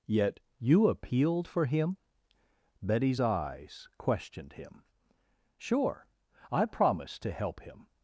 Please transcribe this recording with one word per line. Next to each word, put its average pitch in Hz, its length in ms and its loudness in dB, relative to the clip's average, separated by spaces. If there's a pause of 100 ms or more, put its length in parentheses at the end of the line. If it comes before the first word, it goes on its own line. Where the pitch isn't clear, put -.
"Yet 104 320 2 (200)
you 165 280 6
appealed 156 600 0
for 170 180 0
him?" 156 320 0 (840)
Betty's 120 400 2
eyes 78 760 -2
questioned 82 560 -4
him. - 300 -16 (760)
"Sure, - 500 -2 (420)
I 170 140 2
promised 127 600 0
to 104 80 -2
help - 280 -6
him. - 280 -18 (160)